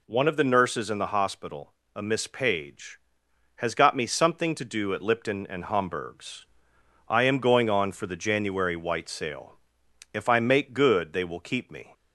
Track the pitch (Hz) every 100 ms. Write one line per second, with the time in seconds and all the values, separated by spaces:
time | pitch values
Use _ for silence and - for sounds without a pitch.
0 | _ 110 151 151 139 123 123 127 104 104
1 | 92 101 98 - 87 76 73 _ _ 104
2 | 101 110 - - 131 85 71 62 - -
3 | _ _ _ _ _ - 120 - 143 135
4 | 117 - 170 165 165 156 120 110 101 87
5 | 95 - - 101 101 92 85 104 92 82
6 | 60 - - - _ _ _ _ _ _
7 | _ 113 131 139 123 123 113 101 98 -
8 | 95 90 107 107 104 95 90 85 85 85
9 | - - 82 67 58 _ _ _ _ _
10 | - 107 113 120 117 135 - 127 139 95
11 | 80 92 90 87 - 127 - 73 - _
12 | _